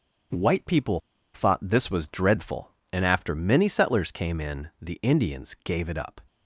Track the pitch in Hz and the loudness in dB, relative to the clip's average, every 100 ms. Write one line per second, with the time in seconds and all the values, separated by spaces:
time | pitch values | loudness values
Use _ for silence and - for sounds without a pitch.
0 | _ _ _ 85 104 190 - 165 131 90 | _ _ _ 0 2 2 2 0 2 -4
1 | _ _ _ - 104 95 95 113 - 92 | _ _ _ 0 2 2 2 0 2 -4
2 | 76 - 95 104 - 67 - _ _ 92 | -4 0 2 2 -2 -10 -10 _ _ -2
3 | 92 92 - 78 87 139 202 - 95 117 | 2 0 0 -2 2 4 4 2 2 2
4 | 82 - 85 82 76 71 78 _ 82 85 | -2 -4 -4 -4 -6 -8 -12 _ -12 -4
5 | 120 156 92 65 - - - 85 82 78 | 2 2 2 -4 -12 -12 -4 -4 -4 -6
6 | - - - _ | -8 -14 -20 _